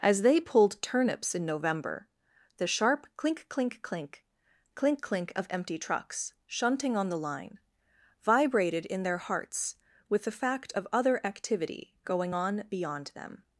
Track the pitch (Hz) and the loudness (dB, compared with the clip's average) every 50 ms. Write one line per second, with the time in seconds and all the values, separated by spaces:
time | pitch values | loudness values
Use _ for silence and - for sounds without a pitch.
0 | - 202 202 196 196 247 294 330 330 - - 233 208 196 - - - - - 247 | 6 4 4 6 6 6 6 6 2 4 6 8 8 8 4 -4 -6 -2 0 2
1 | 262 233 - - - - - 180 170 160 156 151 160 165 160 160 - - 78 - | 2 2 0 -2 -4 -4 -2 -2 -2 -2 -2 0 0 0 0 0 -2 -6 -8 -8
2 | - _ _ _ _ _ _ _ _ _ _ - 180 170 - - 214 233 285 294 | -10 _ _ _ _ _ _ _ _ _ _ -4 -2 -2 0 2 4 4 2 2
3 | - - _ - - 311 320 - - _ - 285 254 247 - - - - 190 170 | -4 -18 _ -2 -2 -2 -2 -2 -8 _ -2 -2 -2 -2 -4 -8 -10 -8 -8 -8
4 | - - - - _ _ _ _ _ _ _ _ _ _ _ - - 285 294 277 | -8 -10 -14 -20 _ _ _ _ _ _ _ _ _ _ _ 0 2 2 2 0
5 | - - 214 185 180 - - - 180 - - 185 180 - 165 156 - - 170 - | -2 -4 -2 -4 -4 -4 -6 -6 -4 -4 -6 -6 -4 -6 -6 -8 -2 -2 -4 -4
6 | - _ - - - - _ _ _ _ - - 247 240 269 269 277 262 233 208 | -4 _ -10 -10 -10 -10 _ _ _ _ -6 -2 0 0 0 0 0 0 0 0
7 | 196 185 175 160 151 147 143 139 175 - - - _ _ _ _ _ _ _ _ | 0 0 -2 -4 -4 -4 -6 -8 -10 -14 -18 -20 _ _ _ _ _ _ _ _
8 | _ _ _ _ - 214 226 262 302 277 254 214 185 170 160 170 165 - - 190 | _ _ _ _ 2 4 6 6 6 4 4 2 2 2 0 -2 -4 -4 -4 -2
9 | 185 185 175 175 - - 196 170 - _ - - - - - _ _ _ _ _ | 0 -2 -2 -2 -2 -2 -4 -4 -4 _ -6 -6 -6 -6 -8 _ _ _ _ _
10 | _ _ 208 208 - 226 214 - - 254 262 262 - - - 202 190 - - 240 | _ _ 0 0 0 -2 -4 -2 -2 -2 -2 -4 -6 -6 -6 -6 -4 0 0 2
11 | 247 262 254 - - 196 202 - - - 233 180 160 - - - - _ _ _ | 4 4 2 2 0 -4 -6 -6 -2 -2 0 0 0 -4 -6 -12 -14 _ _ _
12 | _ - 185 180 180 180 180 180 180 190 202 208 202 208 202 185 175 151 147 143 | _ -2 -2 -2 0 -2 -2 -2 0 -2 -2 -4 -4 -6 -4 -4 -4 -4 -4 -8
13 | 143 - _ - - - - - _ _ _ | -10 -12 _ -14 -14 -14 -16 -18 _ _ _